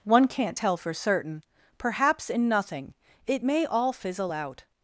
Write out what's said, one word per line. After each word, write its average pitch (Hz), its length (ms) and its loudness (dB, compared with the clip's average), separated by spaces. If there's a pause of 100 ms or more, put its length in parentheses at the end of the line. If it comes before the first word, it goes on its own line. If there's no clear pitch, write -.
"One 240 240 6
can't 233 300 -2
tell 190 220 0
for 165 160 -6
certain. 156 500 -2 (340)
Perhaps 247 540 -2
in 240 180 0
nothing: 190 460 -2 (320)
it 262 180 -2
may 294 220 0
all 247 280 0
fizzle 185 400 -6
out. 151 340 -8 (200)